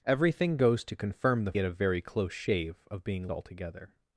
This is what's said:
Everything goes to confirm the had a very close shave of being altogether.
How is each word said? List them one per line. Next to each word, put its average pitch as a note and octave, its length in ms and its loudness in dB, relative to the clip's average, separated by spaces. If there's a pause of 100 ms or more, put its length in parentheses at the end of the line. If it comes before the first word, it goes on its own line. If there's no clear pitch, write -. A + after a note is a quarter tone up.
Everything D#3+ 520 2
goes A#2+ 280 4
to - 100 -10
confirm A2 500 0
the F#2+ 120 0
had F#2+ 80 2
a F2+ 60 0
very F2+ 300 2
close F#2+ 320 -4
shave E2+ 580 -2
of G2 140 -10
being F#2 260 -6
altogether. F2+ 640 -10 (200)